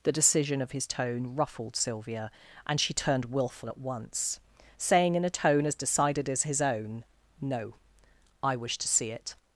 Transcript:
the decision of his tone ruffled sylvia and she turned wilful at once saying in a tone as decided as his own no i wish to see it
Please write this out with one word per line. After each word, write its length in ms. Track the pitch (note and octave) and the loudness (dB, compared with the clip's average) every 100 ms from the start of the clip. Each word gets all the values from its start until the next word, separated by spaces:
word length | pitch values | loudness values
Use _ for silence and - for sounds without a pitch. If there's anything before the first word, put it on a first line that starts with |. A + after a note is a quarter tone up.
the 80 | - | 0
decision 500 | D3+ D3+ D#3+ C#3+ C#3 | 4 4 4 2 -2
of 100 | B2+ | -2
his 160 | C#3 - | -4 -6
tone 480 | - B2 A#2+ B2 | -4 -2 -4 -4
ruffled 400 | C3 D3 - A2 | 0 -2 -2 -8
sylvia 560 | - - A2 G#2+ A2+ A2 - - - | -4 -4 -4 -6 -8 -8 -12 -20 -14
and 140 | - D3 | -4 0
she 140 | - | 0
turned 320 | D3+ - C3 | 0 2 2
wilful 440 | A#2+ C3+ B2+ - A#2 | 2 0 -2 -4 -12
at 100 | - | -8
once 640 | C3 B2 A2+ - - - _ - - - | -6 -8 -8 -4 -4 -6 _ -20 -20 -8
saying 380 | - F3+ F3 | 4 6 6
in 100 | F3 | 4
a 60 | F3+ | 0
tone 360 | - D#3+ D3 D3+ | 2 4 6 4
as 80 | |
decided 540 | - C3 - D3 C#3+ C#3 | -2 -2 2 2 2 -2
as 140 | C3 | -2
his 200 | D#3 C#3 | -2 0
own 420 | C#3 A2 G#2+ A2+ - _ _ _ | 0 0 -6 -10 -12 _ _ _
no 340 | C#3 B2 G#2 - _ _ _ _ _ _ | -4 -4 -6 -12 _ _ _ _ _ _
i 120 | C3+ | -2
wish 220 | B2+ A#2 - | -2 -4 -6
to 100 | - | 0
see 240 | - A2+ | 0 0
it 240 | A#2 - - _ | -8 -12 -14 _